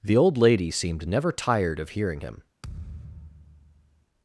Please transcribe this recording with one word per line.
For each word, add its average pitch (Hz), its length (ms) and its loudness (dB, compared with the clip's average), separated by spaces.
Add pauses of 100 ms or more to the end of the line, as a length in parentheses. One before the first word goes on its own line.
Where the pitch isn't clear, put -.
The 104 140 2
old 165 180 6
lady 117 360 4
seemed 82 360 -4
never 135 240 0
tired 92 480 0
of 78 100 -8
hearing 90 320 -4
him. 57 240 -12 (1800)